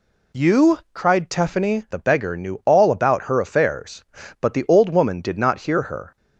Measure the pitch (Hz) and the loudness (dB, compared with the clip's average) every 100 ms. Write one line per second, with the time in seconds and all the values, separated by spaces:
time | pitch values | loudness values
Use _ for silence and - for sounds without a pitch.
0 | _ _ _ 131 156 226 320 320 _ - | _ _ _ 0 2 4 4 2 _ -4
1 | 175 185 165 - 170 190 202 214 - 90 | 0 0 -2 -4 -2 -2 -2 -4 -6 -6
2 | - 139 95 87 92 95 - 165 202 107 | -2 0 -2 -8 -8 -4 2 4 4 2
3 | 127 123 - 131 95 151 131 69 - - | 0 0 -2 -4 -2 0 -2 -4 -14 -20
4 | _ - - _ 120 135 135 175 208 165 | _ -20 -20 _ -4 -2 2 4 4 0
5 | 131 90 92 90 123 - - 165 - 60 | 0 -4 -6 -2 -2 -2 -4 -4 -6 -12
6 | - _ _ | -14 _ _